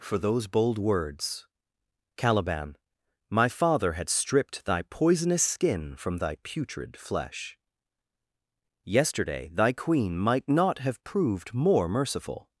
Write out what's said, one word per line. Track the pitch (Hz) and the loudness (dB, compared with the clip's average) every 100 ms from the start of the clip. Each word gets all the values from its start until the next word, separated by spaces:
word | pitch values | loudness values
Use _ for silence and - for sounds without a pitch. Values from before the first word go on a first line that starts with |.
"For | - 101 | -2 0
those | 104 120 104 | 2 0 0
bold | 113 117 107 | 2 2 2
words, | 104 95 76 73 - - - _ _ _ _ _ _ - | 2 2 0 -6 -8 -8 -14 _ _ _ _ _ _ -2
Caliban, | 120 110 87 78 73 73 _ _ _ _ _ | 2 2 2 -4 -6 -12 _ _ _ _ _
my | 104 120 | 2 2
father | - 170 147 95 | 4 2 4 0
had | 80 - | -2 -2
stripped | - - 139 - - | -2 2 2 2 -8
thy | - 87 | -2 -2
poisonous | 87 - 160 180 170 175 | -4 0 2 4 2 0
skin | - - 175 95 76 | 0 0 0 0 -4
from | 65 92 90 | -6 -4 -2
thy | 82 76 | -4 -6
putrid | - 156 143 - 60 - | -8 -6 -6 -8 -10 -12
flesh. | - 92 65 - - - _ _ _ _ _ _ _ _ _ _ _ _ | -6 -4 -4 -10 -14 -16 _ _ _ _ _ _ _ _ _ _ _ _
Yesterday | - 107 156 - 87 67 73 | 0 2 2 -2 -4 -4 -6
thy | 85 110 | 2 2
queen | 127 - 160 98 85 | 2 0 2 2 0
might | 107 127 - | 0 0 2
not | 147 185 - | 2 2 0
have | 131 120 | -4 -6
proved | - 202 147 95 - | -6 0 0 0 -4
more | 120 175 156 85 | 0 4 4 2
merciful. | 110 139 85 - 65 _ _ | 0 -2 -4 -6 -10 _ _